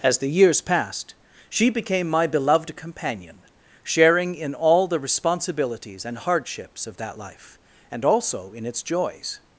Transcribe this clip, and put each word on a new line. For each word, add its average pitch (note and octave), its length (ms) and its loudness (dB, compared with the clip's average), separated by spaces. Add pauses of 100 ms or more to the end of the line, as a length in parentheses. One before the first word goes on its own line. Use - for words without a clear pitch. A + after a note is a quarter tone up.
As B2+ 140 4
the C#3 120 -2
years E3+ 320 6
passed C3+ 540 -4 (340)
she A3+ 200 2
became F#3+ 400 -2
my D#3+ 180 2
beloved D3+ 500 2
companion, B2 680 -10 (380)
sharing E3+ 520 4
in C#3+ 200 -8
all E3 320 4
the E3 120 0
responsibilities C3+ 1040 -4
and A#2 120 -8
hardships C3 720 -4
of G#2+ 100 -14
that G#2+ 220 -10
life, - 400 -16 (320)
and A#2+ 140 -6
also C3 480 0
in A2+ 140 -10
its A#2+ 180 -8
joys. - 560 -4 (180)